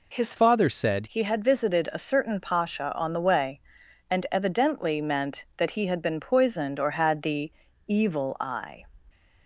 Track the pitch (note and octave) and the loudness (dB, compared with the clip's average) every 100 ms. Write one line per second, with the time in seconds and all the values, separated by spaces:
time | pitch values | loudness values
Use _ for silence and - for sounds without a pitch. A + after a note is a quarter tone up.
0 | _ - A3+ - A#3 A#3 E3 - A2+ G2+ | _ -2 -2 4 4 6 4 2 0 0
1 | A2 A3 G#3 A3 A3 C4 A3 F3 E3 - | -2 -4 -2 0 2 2 4 2 0 -2
2 | - C4+ A#3 G3+ - F3 E3+ - C#3+ - | 2 2 0 -6 -2 -2 0 -4 -6 -2
3 | D#3+ E3+ F3+ E3+ C3+ C#3+ _ - - _ | -2 0 2 2 0 -8 _ -20 -20 _
4 | _ F#3 - F#3+ G3 F3 C#4+ D4 E3 D3+ | _ -4 0 -2 0 2 0 0 -2 -2
5 | D3+ C#3+ C#3 - - - E3 G#3+ F#3+ F3+ | -2 -2 -2 -6 -14 -4 -2 -2 -2 -2
6 | E3 D#3 - B3+ C4 E3+ C#3 C#3 C#3+ D3 | -2 -4 0 2 2 0 -4 -2 -2 2
7 | D#3+ D#3 D#3 D3 D3+ _ _ _ - G#3 | 0 2 -2 -4 -6 _ _ _ -2 0
8 | G#3+ D#3 C3+ - C3 A#2 D2+ C2 - - | 0 0 -4 -4 -6 -6 -10 -16 -20 -20
9 | - _ _ _ | -20 _ _ _